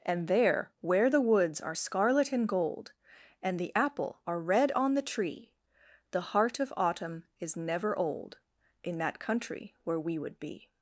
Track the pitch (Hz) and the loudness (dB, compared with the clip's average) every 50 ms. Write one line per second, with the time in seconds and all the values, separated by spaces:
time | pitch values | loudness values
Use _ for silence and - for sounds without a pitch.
0 | _ - 175 175 170 156 180 233 240 190 151 - - - _ _ - 165 180 190 | _ -2 -2 -2 0 2 4 4 4 4 2 2 -2 -6 _ _ 0 2 4 4
1 | 220 262 269 294 254 226 220 202 180 165 147 - - - 160 - - - - 185 | 6 6 4 4 4 6 6 4 4 2 0 -6 -6 -4 -4 -4 -4 -2 0 2
2 | 202 233 262 285 277 - 269 247 233 214 196 185 170 156 - - - - _ _ | 2 4 4 4 2 2 0 -2 0 0 0 0 0 0 -2 -6 -12 -16 _ _
3 | _ - - - - - _ _ - 190 180 170 180 - - 127 185 - - - | _ -20 -20 -20 -20 -20 _ _ -4 -4 -2 -2 -4 -2 0 0 0 0 -2 -4
4 | - - - _ _ 170 170 170 165 170 185 226 277 277 - - 262 269 277 277 | -4 -4 -6 _ _ -6 -4 -4 0 2 4 4 4 2 2 0 2 2 0 0
5 | 277 - - - 196 156 - - - _ _ _ _ _ _ _ _ - - _ | -2 -2 -4 -2 -4 -4 -4 -10 -16 _ _ _ _ _ _ _ _ -20 -20 _
6 | _ _ - 180 180 - - 202 220 240 240 - 277 262 - - 190 170 170 - | _ _ -4 -4 -4 2 2 2 2 2 0 -2 -4 -4 0 0 0 0 0 -2
7 | 180 165 165 165 - _ _ _ 175 160 - 170 165 165 165 180 196 214 - - | -6 -8 -8 -10 -12 _ _ _ -6 -6 -4 -4 -2 -2 -2 -2 -2 -2 0 0
8 | 180 156 139 - 90 - - _ _ _ _ _ _ _ _ _ - 175 175 160 | 0 -2 -2 -4 -8 -14 -16 _ _ _ _ _ _ _ _ _ -8 -6 -4 -2
9 | - - - - - - 220 233 - - - - - 202 _ _ _ 170 165 160 | -2 -4 -4 -4 -4 -2 -2 -2 -2 -6 -10 -10 -10 -16 _ _ _ -2 -2 -2
10 | 151 170 165 156 135 - - _ 151 151 - - _ _ _ _ | -2 -2 -4 -4 -4 -6 -8 _ -10 -10 -10 -14 _ _ _ _